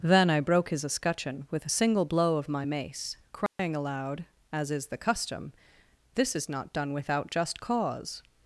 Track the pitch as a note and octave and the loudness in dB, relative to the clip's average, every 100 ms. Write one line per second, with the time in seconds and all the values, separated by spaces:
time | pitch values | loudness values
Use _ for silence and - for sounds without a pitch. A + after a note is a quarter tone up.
0 | E3 F#3+ F3+ D3+ C#3+ F3 F3 D3+ C#3+ - | 8 8 8 4 6 4 4 -4 -2 -2
1 | E3+ E3 C#3+ C#3 C#3 D#3 D3 - A3+ G#3+ | -2 -2 -6 -8 -6 -6 -2 2 4 4
2 | D#3 E3 E3+ D#3 C#3+ C#3+ C#3 D3 C3+ - | 2 4 4 2 0 -2 -2 -2 -4 -8
3 | - - _ - G#3 - F3+ D3+ C#3+ C3+ | -10 -12 _ -6 -6 -2 -2 -2 -2 -4
4 | C3+ D3 E3 _ _ D#3 C#3+ D3 - B2+ | -4 -6 -10 _ _ -4 -2 -2 -4 -2
5 | - A#3 - - - - - - _ _ | 0 0 -2 -8 -10 -14 -20 -20 _ _
6 | _ - C4 D#3+ - C#3 - D#3 C#3+ C#3+ | _ 0 0 0 -4 -6 -4 -4 -2 -4
7 | C#3 D3 D3 E3+ E3+ - - A#3+ F3 B2 | -2 -2 0 -2 -2 -4 -2 0 0 -4
8 | - - _ _ | -8 -12 _ _